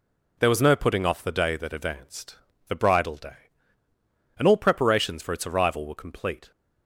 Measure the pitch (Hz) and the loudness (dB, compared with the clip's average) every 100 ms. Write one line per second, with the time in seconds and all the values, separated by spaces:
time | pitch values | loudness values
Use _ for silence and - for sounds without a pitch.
0 | _ _ _ _ 120 110 143 139 117 104 | _ _ _ _ 2 4 4 4 2 0
1 | 90 82 - 87 82 80 80 87 82 71 | 0 -2 -4 -2 -2 -2 -6 -6 -8 -8
2 | - - - - _ _ _ 90 104 90 | -14 -18 -18 -20 _ _ _ 0 2 2
3 | 82 73 71 - _ _ _ _ _ _ | 0 -10 -16 -20 _ _ _ _ _ _
4 | _ _ _ _ 156 208 - - 120 107 | _ _ _ _ 2 4 2 2 2 2
5 | - 85 - 85 87 90 87 78 76 76 | 0 -6 -8 -8 -4 0 0 -2 -10 -12
6 | 85 - 98 78 - _ _ _ | -16 -10 -10 -10 -18 _ _ _